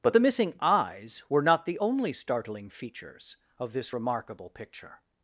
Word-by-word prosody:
But - - +2
the 230 - +8
missing 240 - +4
eyes 110 +4 +1
were 145 +1 +3
not 165 +2 +3
the 175 - -5
only 230 +3 -1
startling 105 -4 -3
features - - -11 0.2
of 120 -2 -8
this 130 -1 -2
remarkable 120 -1 -6
picture. - - -16
135 Hz, 160 wpm, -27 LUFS, -, 0.2 s, the